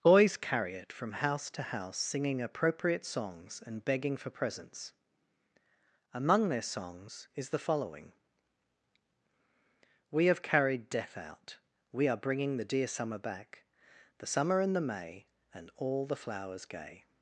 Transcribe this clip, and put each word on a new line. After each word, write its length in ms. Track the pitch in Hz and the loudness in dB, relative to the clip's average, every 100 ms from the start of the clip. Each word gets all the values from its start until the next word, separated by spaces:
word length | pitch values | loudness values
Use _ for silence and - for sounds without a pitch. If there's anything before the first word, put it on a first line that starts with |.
Boys 320 | 165 196 208 | 12 10 10
carry 380 | - - 123 92 | 4 -2 0 0
it 180 | 92 - | -6 -12
from 200 | - 113 | -10 -8
house 400 | 104 143 143 - | -2 0 0 -4
to 100 | - | -8
house 360 | 131 113 92 - | -6 -4 -6 -6
singing 440 | - 143 143 131 | -4 -2 0 -2
appropriate 640 | 120 - 165 160 175 175 | -4 0 0 2 -2 -2
songs 560 | - 139 104 87 87 - - | -2 -4 -4 -10 -14 -14 -8
and 180 | 110 | -4
begging 320 | 120 135 143 139 | -2 0 0 -4
for 140 | 127 | -6
presents. 640 | - 120 92 82 - - _ _ _ _ _ _ _ _ _ _ _ _ | -4 -4 -4 -14 -16 -16 _ _ _ _ _ _ _ _ _ _ _ _
Among 340 | 123 143 202 208 | -2 4 4 4
their 140 | 123 | 0
songs 680 | - - 90 87 101 - - - | -2 -6 -8 -12 -16 -16 -12 -10
is 140 | 127 | -4
the 80 | 147 | -4
following: 560 | - 151 104 76 76 _ _ _ _ _ _ _ _ _ _ _ _ _ _ _ _ _ _ _ _ | 0 0 -2 -8 -16 _ _ _ _ _ _ _ _ _ _ _ _ _ _ _ _ _ _ _ _
"We 180 | 147 175 | 4 4
have 120 | 175 | 4
carried 460 | - 151 135 131 110 | 4 4 4 0 -2
Death 300 | 117 - - | -4 -4 -10
out, 400 | 78 78 - - _ _ _ | -12 -14 -18 -18 _ _ _
We 160 | 120 143 | 0 2
are 180 | 110 135 | 2 0
bringing 300 | 135 139 135 | 0 0 -2
the 140 | 101 | 0
dear 180 | 135 127 | 0 0
Summer 300 | - 113 107 | -2 -4 -4
back, 480 | 110 95 107 - _ _ - - - _ | -6 -8 -10 -20 _ _ -20 -20 -20 _
The 120 | - | -2
Summer 300 | 143 156 190 | 2 4 4
and 160 | 196 185 | 2 2
the 100 | 143 | 0
May 400 | 101 85 95 - _ _ | -4 -8 -14 -20 _ _
And 200 | - 85 - | -16 -16 -6
all 280 | 131 135 139 | -2 -2 -2
the 160 | 139 | -4
flowers 420 | - 101 95 92 | -4 -6 -6 -8
gay." 400 | - 87 78 90 _ _ | -10 -12 -12 -16 _ _